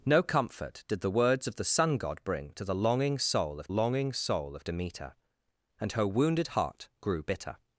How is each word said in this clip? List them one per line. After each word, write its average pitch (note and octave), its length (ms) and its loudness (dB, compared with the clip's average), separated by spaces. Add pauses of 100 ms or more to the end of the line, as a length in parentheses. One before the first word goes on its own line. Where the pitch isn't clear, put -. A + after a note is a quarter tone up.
No D3+ 180 6
comfort - 640 -2
did G2 140 -2
the G2 100 0
words B2 360 4
of A2 100 -6
the G2 60 -4
Sun D#3+ 360 2
God D2+ 240 -4
bring D2 300 -4
to - 120 -10
the F#2+ 80 -2
longing B2+ 460 2
soul D2+ 400 0
of D2+ 100 -10
longing B2 480 0
soul D2 420 -2
of - 100 -12
Demeter. E2+ 500 -6 (640)
And G#2 140 -4
her G#2+ 140 0
wounded D#3 500 0
heart - 340 -2 (120)
grew F2 200 -2
bitter. - 360 -6 (220)